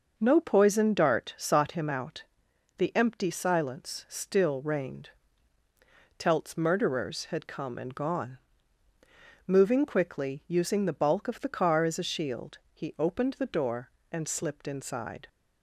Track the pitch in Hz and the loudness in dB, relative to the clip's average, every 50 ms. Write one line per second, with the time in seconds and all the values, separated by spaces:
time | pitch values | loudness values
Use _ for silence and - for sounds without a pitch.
0 | _ _ _ _ 214 240 285 330 - - - 196 202 208 196 220 214 220 208 - | _ _ _ _ 2 4 4 4 4 4 6 6 6 6 6 4 2 2 4 4
1 | 165 139 117 98 - - - - - - 165 151 147 - - 170 151 151 143 127 | 4 4 4 2 0 -6 -14 -10 -2 2 4 4 4 2 -4 -6 -4 -4 -4 -6
2 | 120 156 _ - - _ _ _ _ _ _ _ _ _ _ - 185 - _ 214 | -6 -8 _ -18 -20 _ _ _ _ _ _ _ _ _ _ -2 -2 0 _ 2
3 | 240 233 - _ 202 170 - - - 180 180 165 151 131 123 156 - - - - | 2 2 0 _ -4 -4 -4 -2 0 2 2 2 0 -2 -6 -10 -12 -14 -14 -14
4 | - _ - - - _ - 202 185 151 139 131 139 151 151 147 135 127 139 139 | -14 _ -12 -12 -12 _ 2 2 2 2 0 -2 -2 -2 -2 -2 -4 -6 -10 -14
5 | 143 - _ _ _ _ _ _ _ _ _ _ _ _ _ _ _ _ _ - | -16 -20 _ _ _ _ _ _ _ _ _ _ _ _ _ _ _ _ _ -20
6 | _ _ _ _ - 180 165 151 - - - 165 160 165 180 202 240 170 131 123 | _ _ _ _ 2 2 2 2 0 -6 -4 -2 2 2 2 2 2 0 0 -2
7 | 101 87 - - - - - 156 - - - - 143 127 120 - 117 127 135 - | -4 -4 -6 -10 -8 -6 -6 -8 -8 -8 -10 -8 -8 -8 -8 -8 -10 -10 -8 -6
8 | 143 156 175 160 117 123 131 - _ _ _ _ _ _ _ _ _ _ _ _ | -4 -4 -2 -4 -6 -8 -10 -18 _ _ _ _ _ _ _ _ _ _ _ _
9 | _ _ _ - - - - _ _ - 185 190 196 190 247 269 294 - - 202 | _ _ _ -20 -20 -20 -20 _ _ 2 4 6 6 6 4 2 2 2 2 0
10 | 170 - - - 139 135 135 147 _ - 170 175 175 - 214 202 202 180 147 _ | 0 0 -2 -6 -6 -6 -6 -10 _ -2 0 0 0 2 0 0 0 -2 0 _
11 | 151 147 160 202 _ - 226 - - 269 - - 190 175 156 156 165 165 160 - | 2 2 2 0 _ -8 -8 -6 -8 -8 -2 0 2 2 4 2 2 0 -2 -4
12 | 175 - - - 165 135 120 - - 147 - - _ _ _ _ 170 151 - - | -6 -6 -4 -4 -4 -4 -6 -8 -10 -14 -18 -20 _ _ _ _ -10 -10 -4 -2
13 | 147 175 - - 247 269 262 - 269 233 - 170 139 120 117 120 131 _ _ _ | -2 -2 0 -2 -2 -2 -2 -4 -8 -4 -2 -2 -2 -2 -2 -4 -8 _ _ _
14 | _ _ - 165 156 - - - 175 156 143 _ - 151 139 139 131 - 143 120 | _ _ -8 -6 -6 -6 -6 -4 -4 -6 -6 _ -10 -8 -8 -8 -8 -8 -8 -8
15 | 110 92 95 - - - _ _ _ _ _ _ | -8 -8 -10 -12 -16 -20 _ _ _ _ _ _